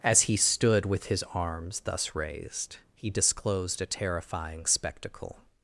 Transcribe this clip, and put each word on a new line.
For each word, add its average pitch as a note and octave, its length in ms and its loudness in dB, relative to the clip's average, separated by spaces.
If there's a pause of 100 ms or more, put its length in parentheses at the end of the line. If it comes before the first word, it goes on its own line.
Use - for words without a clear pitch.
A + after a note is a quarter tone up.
As A2+ 180 8
he A2 140 2
stood G#2 500 4
with G2 220 -2
his G2 240 0
arms E2+ 500 -6
thus - 360 -4
raised, - 640 -8 (180)
he A2 140 -6
disclosed F#2+ 720 0
a F#2 40 -2
terrifying E2 760 -4
spectacle. - 760 -4 (240)